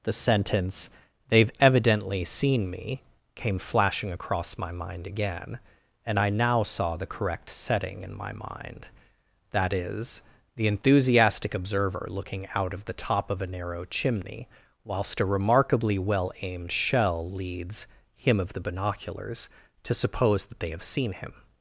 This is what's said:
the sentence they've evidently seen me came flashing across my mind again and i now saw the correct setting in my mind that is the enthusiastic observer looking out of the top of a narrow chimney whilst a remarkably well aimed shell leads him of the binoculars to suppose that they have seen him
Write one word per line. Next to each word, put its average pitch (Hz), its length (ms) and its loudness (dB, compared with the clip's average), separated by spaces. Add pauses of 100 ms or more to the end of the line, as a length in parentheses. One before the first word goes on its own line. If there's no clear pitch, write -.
the 110 100 0
sentence 101 760 2 (400)
they've 113 300 6
evidently 107 640 4
seen 120 460 2
me 95 320 -8 (320)
came 98 240 -2
flashing 101 540 0
across - 440 -4
my 87 140 -6
mind 87 340 -8
again 98 540 -6 (460)
and 107 120 0
i 104 120 2
now 117 340 2
saw 85 320 -2
the 92 120 -6
correct - 420 -6
setting 98 540 -2
in 95 120 -12
my - 160 -8
mind - 600 -12 (600)
that 95 220 0
is 101 480 -2 (340)
the 110 120 0
enthusiastic 120 840 6
observer 98 560 -2
looking 95 460 -8
out 95 180 -2
of 101 120 -10
the - 80 -8
top - 360 -2
of 95 120 -4
a 92 120 -6
narrow 87 340 -6
chimney - 600 -4 (380)
whilst 101 340 -4
a 104 60 2
remarkably 107 720 2
well 95 340 0 (120)
aimed 90 280 -8
shell 90 600 0
leads 92 560 -6 (280)
him 110 240 2
of 92 140 -4
the 95 80 -6
binoculars 98 880 -6 (320)
to - 140 -2
suppose 107 500 2
that - 140 -18
they 85 100 -4
have 82 140 -6
seen 123 300 0
him - 200 -12 (280)